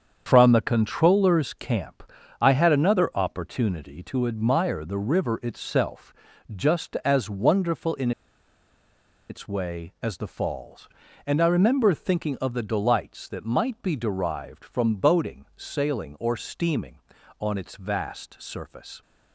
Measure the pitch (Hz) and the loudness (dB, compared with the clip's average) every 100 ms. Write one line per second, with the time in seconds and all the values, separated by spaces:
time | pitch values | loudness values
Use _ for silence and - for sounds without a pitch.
0 | _ _ - 127 123 117 - 117 110 - | _ _ 4 8 8 6 4 0 0 2
1 | 165 202 190 170 143 - - 113 - _ | 4 4 4 2 0 -8 -4 -4 -4 _
2 | - - - - 123 131 170 143 165 208 | -20 -20 -20 2 4 6 4 4 4 2
3 | 175 - 92 - 85 - 113 85 - 73 | 0 0 -2 -4 -6 -2 0 0 -6 -14
4 | 90 131 120 113 113 143 185 87 80 101 | -6 -2 -2 0 0 2 0 -4 -4 -4
5 | 104 175 135 110 120 - - 135 101 - | 0 0 0 -4 -4 -8 -2 0 0 -6
6 | - _ - - - 98 131 165 - - | -20 _ -20 -20 -14 -2 0 0 -4 -4
7 | 139 139 101 98 120 196 170 160 165 151 | 0 0 0 0 2 2 0 -2 -4 -2
8 | 120 120 _ _ _ _ _ _ _ _ | -4 -4 _ _ _ _ _ _ _ _
9 | _ _ - - - 98 90 85 85 _ | _ _ -18 -16 -6 -4 -4 -6 -10 _
10 | 117 98 101 - 92 67 60 - - _ | -8 -6 -10 -4 -4 -4 -14 -20 -20 _
11 | - - - 147 165 175 208 269 220 160 | -20 -14 -2 2 2 4 4 4 2 0
12 | - 180 156 131 131 120 107 110 107 113 | -2 -2 -2 -4 -4 -4 -2 0 2 0
13 | - - - 95 107 131 254 226 185 139 | -2 -18 -10 -8 -2 -2 -2 -4 -6 -2
14 | 113 95 87 76 69 65 - - 117 104 | -2 -2 -2 -4 -10 -18 -8 -2 0 2
15 | 139 175 110 - - - - - 147 123 | 2 2 -2 -10 -20 -18 -8 -4 -2 -4
16 | 73 71 117 120 - - 170 143 - - | -8 -6 -4 -4 -8 -4 -2 -2 -4 -16
17 | _ - - _ 107 101 90 - 98 101 | _ -20 -20 _ -4 -4 -8 -12 -4 -4
18 | 78 - - - - - 78 - - - | -4 -10 -18 -18 -12 -12 -12 -14 -18 -20
19 | _ _ _ | _ _ _